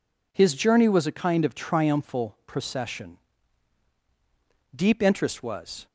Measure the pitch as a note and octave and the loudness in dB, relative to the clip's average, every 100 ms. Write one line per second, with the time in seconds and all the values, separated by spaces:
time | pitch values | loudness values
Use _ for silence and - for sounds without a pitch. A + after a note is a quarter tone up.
0 | _ _ _ - F#3+ C3+ A3 A#3 A3+ F#3+ | _ _ _ 2 2 4 2 4 4 4
1 | D3+ - F3+ E3+ D#3 - - D#3+ D#3 D3 | 0 -4 -2 0 -2 -4 -4 0 2 0
2 | - B2+ A2 _ - C#3+ - C3+ A#2 - | -4 -6 -6 _ -10 -8 -6 -8 -8 -12
3 | F#2+ - _ _ _ _ _ _ _ _ | -16 -20 _ _ _ _ _ _ _ _
4 | _ _ _ _ _ _ _ B2+ G3 A3+ | _ _ _ _ _ _ _ -2 0 4
5 | G3 G3 C3+ - A#2 G2 E2+ - - | 2 2 -4 -4 -10 -10 -12 -18 -16